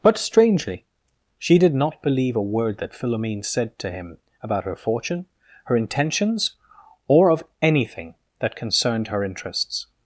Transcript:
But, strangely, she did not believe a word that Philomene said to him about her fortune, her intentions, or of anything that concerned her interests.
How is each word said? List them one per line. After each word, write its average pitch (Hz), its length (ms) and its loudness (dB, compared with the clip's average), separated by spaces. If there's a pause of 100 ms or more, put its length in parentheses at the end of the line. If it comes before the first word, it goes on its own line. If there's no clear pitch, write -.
But, 220 160 6
strangely, - 680 2 (520)
she - 200 4
did 175 160 6
not 139 280 -2
believe 131 340 0
a 107 60 0
word 107 380 -2
that - 140 -8
Philomene 110 500 -4
said - 360 -4
to 95 120 -6
him 90 260 -12 (240)
about 104 220 -2
her 92 120 -6
fortune, 117 500 -4 (400)
her 123 120 0
intentions, 156 760 -2 (560)
or 170 220 6
of 160 140 2 (180)
anything 123 540 0 (240)
that - 160 -4
concerned 113 540 -2
her 104 140 -2
interests. - 640 -8 (180)